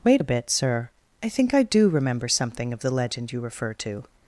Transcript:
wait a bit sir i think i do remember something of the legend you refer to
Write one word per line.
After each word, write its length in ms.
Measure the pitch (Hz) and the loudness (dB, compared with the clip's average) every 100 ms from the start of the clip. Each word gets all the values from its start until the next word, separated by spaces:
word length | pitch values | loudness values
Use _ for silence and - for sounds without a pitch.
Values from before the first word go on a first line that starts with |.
wait 200 | 233 262 | 4 4
a 40 | |
bit 240 | 131 120 - | 2 -2 -2
sir 420 | - 135 117 117 _ _ _ | -2 0 -2 -4 _ _ _
i 60 | 226 | -6
think 240 | - 247 | 0 2
i 100 | 277 | 2
do 260 | 240 214 208 | 4 4 4
remember 400 | 156 135 120 117 | 4 0 -2 -2
something 440 | - 120 - 120 | -2 -2 -4 -6
of 80 | 117 | -4
the 100 | 131 | -2
legend 420 | 131 123 - 117 | 0 -2 -4 -8
you 80 | 123 | -6
refer 340 | 120 - 113 | -8 -6 -8
to 300 | 110 107 104 - _ | -6 -8 -8 -12 _